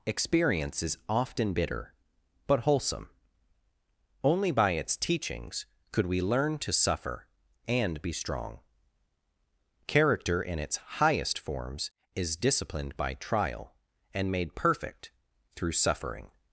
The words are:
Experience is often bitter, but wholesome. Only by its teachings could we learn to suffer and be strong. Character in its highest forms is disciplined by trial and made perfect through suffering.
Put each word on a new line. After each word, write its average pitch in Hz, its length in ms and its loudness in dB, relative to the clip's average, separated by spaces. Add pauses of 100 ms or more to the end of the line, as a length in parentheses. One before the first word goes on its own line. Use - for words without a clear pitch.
Experience 107 760 2
is 82 160 -2 (100)
often 110 460 0
bitter, 80 420 -2 (540)
but 135 140 4
wholesome. 131 480 0 (1120)
Only 180 280 4
by 110 200 4
its 80 240 -2
teachings - 720 -4 (260)
could 98 160 2
we 90 140 2
learn 135 380 2
to - 120 -4
suffer - 560 0 (400)
and 101 340 0
be 82 120 -4
strong. 57 460 -6 (1300)
Character 117 540 2
in 87 160 -4
its 76 200 -4
highest - 600 0
forms 65 540 -8 (240)
is 82 220 -4
disciplined 78 580 -2
by 67 200 -2
trial 71 600 -4 (380)
and 98 180 0
made 90 240 -2
perfect - 560 -2 (440)
through 85 180 -2
suffering. 57 580 -2 (220)